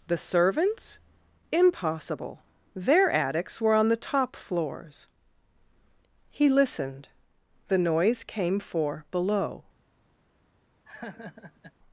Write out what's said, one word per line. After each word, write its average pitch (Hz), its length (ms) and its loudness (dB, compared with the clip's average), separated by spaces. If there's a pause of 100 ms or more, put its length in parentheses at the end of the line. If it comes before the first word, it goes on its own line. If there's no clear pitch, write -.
The 165 100 0
servants? 214 840 0 (520)
Impossible. 175 880 0 (340)
Their 294 340 4
attics 151 500 -2
were 220 140 4
on 220 160 4
the 226 60 4
top 254 400 -2
floors. 147 720 -6 (1200)
He 285 200 2
listened. 143 600 0 (580)
The 190 100 2
noise 175 460 2
came 190 360 -2
for 151 520 -4
below. 180 520 -2 (2250)